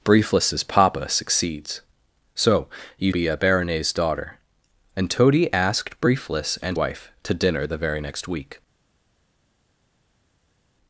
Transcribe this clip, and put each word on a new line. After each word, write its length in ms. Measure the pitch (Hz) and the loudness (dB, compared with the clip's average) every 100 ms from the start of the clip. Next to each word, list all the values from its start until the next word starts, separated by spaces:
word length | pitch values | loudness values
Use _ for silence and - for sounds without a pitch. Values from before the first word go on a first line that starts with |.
Briefless's 600 | - 107 - 92 - 80 | 6 4 6 0 0 -4
papa 460 | - - 95 69 - | 2 4 4 2 -4
succeeds; 720 | - - - 87 76 - - _ _ _ _ _ | -4 -2 -2 -2 -6 -10 -14 _ _ _ _ _
so 320 | - 120 95 69 - - _ | 0 2 2 0 -16 -20 _
you 160 | 95 | 0
be 180 | 90 82 | 0 0
a 100 | 76 | 0
baronet's 560 | 95 92 87 80 76 | 2 2 0 -2 -2
daughter." 460 | - 80 71 - - _ _ _ _ _ | -2 -2 -2 -8 -16 _ _ _ _ _
And 140 | - 90 | -4 -4
Toady 440 | - 131 147 170 | 4 4 4 2
asked 460 | 92 92 117 - - | 0 0 -2 -8 -2
Briefless 580 | 120 131 - 76 - - | 0 0 -2 -6 -4 -6
and 160 | 92 | -4
wife 380 | 82 69 - - _ | -2 -4 -6 -18 _
to 100 | - | -4
dinner 320 | 87 95 78 73 | 0 0 0 -4
the 100 | 78 | -4
very 240 | 80 76 | -4 -4
next 280 | 73 - - | -6 -10 -6
week. 320 | 82 69 - _ _ _ _ _ _ _ _ _ _ _ _ _ _ _ _ _ _ _ _ _ _ | -8 -8 -20 _ _ _ _ _ _ _ _ _ _ _ _ _ _ _ _ _ _ _ _ _ _